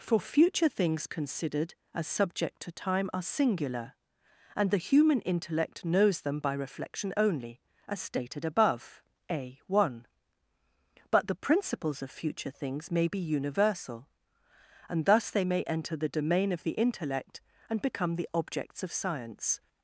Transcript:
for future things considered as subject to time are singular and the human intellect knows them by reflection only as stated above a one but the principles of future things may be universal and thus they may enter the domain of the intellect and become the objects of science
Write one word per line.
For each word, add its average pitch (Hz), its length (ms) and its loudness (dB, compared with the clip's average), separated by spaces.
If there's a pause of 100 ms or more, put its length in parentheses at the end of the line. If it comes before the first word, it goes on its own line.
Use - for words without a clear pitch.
for 226 180 2
future 330 480 4
things 160 400 0
considered 156 680 -4 (180)
as 156 120 -4
subject - 580 -2
to 175 80 -10
time 190 420 -2
are 185 80 -2
singular 143 760 -2 (640)
and 202 120 2
the 180 200 0
human 294 320 6
intellect 170 640 -2
knows 185 360 4
them 147 180 -2
by 139 140 0
reflection 139 640 -6
only 139 460 0 (260)
as 202 140 -6
stated 131 420 -6
above 160 600 0 (260)
a 131 380 -6
one 147 400 0 (1040)
but 208 160 4
the 180 140 -4
principles 254 600 0
of 131 100 -8
future - 400 -6
things 139 400 -6
may 170 160 2
be 196 140 -2
universal 151 880 -2 (800)
and 165 160 0
thus 208 260 4
they 196 140 0
may 180 200 0
enter 160 340 -4
the 151 180 -2
domain 180 380 2
of 175 100 -8
the 185 160 -2
intellect 160 640 -2 (260)
and 220 120 -2
become 175 360 -2
the 170 180 -4
objects - 480 -4
of 180 100 -8
science 123 680 -6 (240)